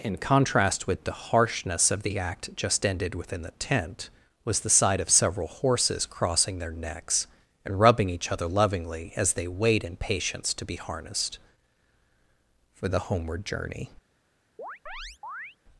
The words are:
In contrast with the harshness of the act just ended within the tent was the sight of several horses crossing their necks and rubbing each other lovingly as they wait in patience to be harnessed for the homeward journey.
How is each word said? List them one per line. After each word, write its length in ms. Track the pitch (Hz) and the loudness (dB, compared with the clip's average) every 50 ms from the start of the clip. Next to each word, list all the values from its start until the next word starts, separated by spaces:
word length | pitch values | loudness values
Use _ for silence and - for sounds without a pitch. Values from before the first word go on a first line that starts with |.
| - | -4
In 140 | 113 90 | -4 -4
contrast 680 | - - - 135 139 135 - - 120 98 95 - - - | -4 2 4 6 6 6 4 4 4 4 4 2 -2 -2
with 160 | - 90 - - | -2 -2 -2 -2
the 80 | - | -8
harshness 800 | - - - - - 117 117 113 - - - 92 85 85 - - | -8 -8 -4 2 4 4 4 4 0 -6 -6 -4 0 2 2 2
of 100 | 101 101 | 2 0
the 160 | - 104 101 | -2 -4 -2
act 380 | 98 90 87 85 - - - - | -2 -4 -4 -6 -8 -12 -12 -6
just 320 | - - 95 - - - | -6 -2 0 0 2 2
ended 260 | 101 92 87 92 82 - | 0 0 0 -4 -4 -4
within 300 | 87 82 - - 87 82 | -6 -8 -8 -8 -10 -10
the 80 | 85 _ _ | -12 _ _
tent 500 | - - 143 117 82 80 87 - - - _ _ _ _ _ _ _ | -2 0 0 0 0 -4 -8 -12 -14 -14 _ _ _ _ _ _ _
was 180 | 117 101 - | -2 -2 -2
the 80 | - 110 | 2 4
sight 300 | - - 120 98 98 92 | 4 6 6 4 2 2
of 120 | 87 - | 2 4
several 360 | - - - 98 98 90 82 | 4 6 6 4 0 -2 -6
horses 600 | - - - - 131 123 - - - 92 87 - | -6 -6 -2 2 2 2 4 2 0 0 -2 -4
crossing 500 | - - - - 90 85 - - - 95 | -8 -2 -2 -2 2 2 2 2 2 0
their 140 | 87 85 82 | -6 -6 -8
necks 560 | 80 82 82 82 78 80 - - - - - - - _ _ _ _ _ _ | -6 -6 -6 -8 -8 -10 -4 0 0 0 0 -2 -12 _ _ _ _ _ _
and 160 | - 98 92 | -4 2 8
rubbing 300 | 107 117 120 117 104 90 | 8 8 8 6 2 0
each 220 | 87 85 - - | 0 -4 -4 -4
other 160 | 98 - 87 | -4 -2 -2
lovingly 680 | 85 92 101 107 98 95 87 82 82 82 80 85 82 - | 0 4 4 4 4 2 -2 -4 -6 -8 -8 -10 -8 -4
as 180 | - 98 - - | 0 0 0 0
they 140 | - 85 | 0 -4
wait 360 | 87 90 92 110 117 110 104 - | -6 -4 0 2 4 4 2 0
in 140 | 87 92 | -4 -8
patience 580 | - - - 104 80 - - - - - - - | -8 -4 -2 -2 -2 -2 -4 -6 -4 -4 -4 -4
to 100 | - - | -4 -6
be 140 | - 87 | -8 -8
harnessed 640 | - - - 85 80 80 - 90 - - - - - - _ _ _ _ _ _ _ _ _ _ _ _ _ _ _ _ _ _ _ _ _ _ _ _ _ _ | -8 -6 -8 -8 -8 -8 -8 -6 -6 -6 -6 -8 -14 -20 _ _ _ _ _ _ _ _ _ _ _ _ _ _ _ _ _ _ _ _ _ _ _ _ _ _
for 140 | - 113 | -6 -4
the 120 | 95 95 90 | -2 -2 -2
homeward 440 | - - 104 87 82 80 80 90 101 | -2 -2 -4 -2 -2 -4 -6 -6 -6
journey. 480 | - - 50 - 50 - - 131 - - - _ _ _ _ _ _ _ _ _ _ _ - 539 988 - - _ - - - 1077 - - _ 807 932 1077 1077 - 1077 - _ _ - - | -6 -6 -6 -6 -8 -8 -10 -10 -12 -14 -20 _ _ _ _ _ _ _ _ _ _ _ -14 -14 -14 -14 -14 _ -12 -12 -12 -12 -14 -16 _ -14 -14 -12 -12 -14 -14 -18 _ _ -20 -20